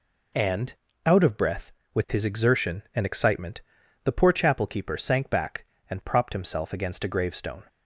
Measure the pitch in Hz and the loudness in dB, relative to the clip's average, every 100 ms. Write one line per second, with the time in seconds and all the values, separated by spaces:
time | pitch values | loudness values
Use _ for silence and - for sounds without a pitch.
0 | _ _ _ 139 101 92 127 - _ _ | _ _ _ -2 0 -2 -6 -10 _ _
1 | 165 190 165 104 82 85 - - _ 113 | 4 6 6 2 -2 -2 -10 -20 _ -4
2 | - 107 107 104 117 127 95 85 - - | -2 -2 -2 2 2 2 0 -6 -6 -4
3 | 95 - 110 101 87 - _ _ _ _ | -2 0 0 0 -6 -12 _ _ _ _
4 | - - 180 175 160 135 104 101 - 78 | -4 4 4 4 0 0 -2 -4 -6 -6
5 | - 131 135 92 78 - _ _ _ 101 | 0 0 2 -2 -2 -10 _ _ _ -10
6 | - 123 - 98 90 80 80 90 92 90 | 0 0 0 -6 -4 -6 -6 -6 -6 -4
7 | 98 95 90 - - 71 - _ | -2 -2 -2 -4 -8 -12 -18 _